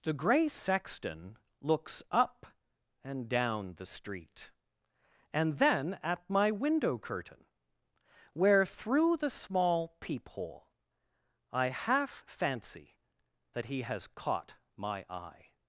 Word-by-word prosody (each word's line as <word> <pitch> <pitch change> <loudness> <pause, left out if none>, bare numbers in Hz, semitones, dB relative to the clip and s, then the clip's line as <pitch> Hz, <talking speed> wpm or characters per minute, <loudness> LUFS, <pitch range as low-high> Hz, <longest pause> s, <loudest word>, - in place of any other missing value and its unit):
The 155 - 0
gray 235 - +4
sexton 110 - -3 0.2
looks 155 +2 0
up - - +2 0.6
and 130 -3 -7
down 110 -7 0
the 95 - -12
street 90 -3 -11 0.8
and 155 -2 +1
then 160 +8 +4
at 175 +2 -2
my 200 +2 +5
window 290 - +2
curtain, 105 - -9 0.9
where 195 +4 +7
through 310 - +3
the 295 -1 0
small 175 -7 0
peephole - - -8 0.8
I 130 0 +2
half 260 - 0
fancy 130 -6 -5 0.6
that 120 -1 -4
he 135 +2 -4
has 120 - -5
caught - - -4 0.2
my 100 -2 -5
eye. 90 -2 -12
155 Hz, 110 wpm, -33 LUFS, 115-195 Hz, 0.9 s, where